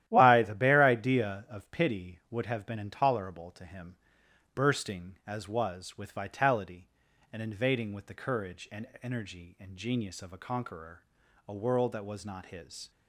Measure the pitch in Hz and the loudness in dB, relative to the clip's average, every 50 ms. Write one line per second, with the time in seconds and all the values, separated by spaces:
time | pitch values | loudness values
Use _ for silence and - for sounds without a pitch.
0 | _ _ 220 202 131 123 120 117 113 110 107 98 127 131 143 147 143 135 123 113 | _ _ 8 10 10 10 10 8 6 2 -2 2 4 6 8 8 8 6 6 4
1 | 104 127 131 123 110 101 98 101 - - 120 101 - _ - - 170 156 110 95 | 2 2 2 2 2 -2 -6 -8 -12 -14 -14 -14 -14 _ 0 0 0 2 0 -4
2 | 90 90 87 87 _ _ 113 117 110 98 120 107 98 - 117 107 101 101 - - | -8 -12 -16 -20 _ _ -6 -6 -4 -4 -6 -6 -6 -8 -8 -8 -8 -10 -2 2
3 | 143 139 127 110 95 95 87 82 85 90 - - 90 80 85 95 85 87 92 _ | 2 4 4 2 -4 -8 -10 -12 -14 -16 -16 -18 -18 -16 -16 -16 -16 -16 -18 _
4 | _ _ _ _ _ _ _ _ _ _ _ - 135 143 131 - - - 101 90 | _ _ _ _ _ _ _ _ _ _ _ 4 4 4 4 2 -2 -6 -8 -8
5 | 87 92 92 _ _ 107 104 110 95 95 104 120 113 98 87 92 92 - - - | -10 -14 -18 _ _ -8 -8 -8 -8 -2 0 0 0 0 -2 -8 -14 -16 -12 -14
6 | 101 - - 107 98 101 - - 139 139 127 107 95 87 90 90 90 _ _ _ | -14 -10 -8 -8 -8 -8 0 4 4 4 4 2 -2 -8 -14 -20 -20 _ _ _
7 | _ _ _ _ _ _ - 110 110 110 107 98 123 131 135 117 117 104 101 101 | _ _ _ _ _ _ -10 -8 -8 -8 -4 0 2 2 2 0 -2 -6 -6 -10
8 | - - 98 - - 139 131 110 98 92 90 - - - 107 104 113 - - - | -10 -12 -16 -8 -4 -4 -4 -2 -4 -8 -12 -14 -16 -14 -12 -12 -12 -12 -14 -12
9 | - 123 127 120 107 92 90 90 87 87 87 _ 98 98 95 90 95 120 127 123 | -8 -6 -6 -6 -6 -10 -14 -16 -18 -20 -18 _ -16 -16 -14 -8 -4 -2 -2 -2
10 | 107 92 82 - 101 87 90 92 - - 123 123 117 - 95 82 82 82 87 - | -2 -6 -10 -12 -14 -14 -16 -16 -8 -4 -4 -4 -4 -6 -12 -14 -14 -16 -18 -20
11 | _ _ _ _ _ _ _ _ _ - 104 101 104 123 127 123 123 120 110 110 | _ _ _ _ _ _ _ _ _ -12 -10 -4 0 0 2 2 2 0 -2 -6
12 | 101 101 107 98 92 107 95 92 90 - 98 87 78 - - - - - _ _ | -8 -8 -10 -8 -8 -10 -10 -12 -14 -14 -16 -16 -14 -16 -16 -16 -16 -18 _ _
13 | _ | _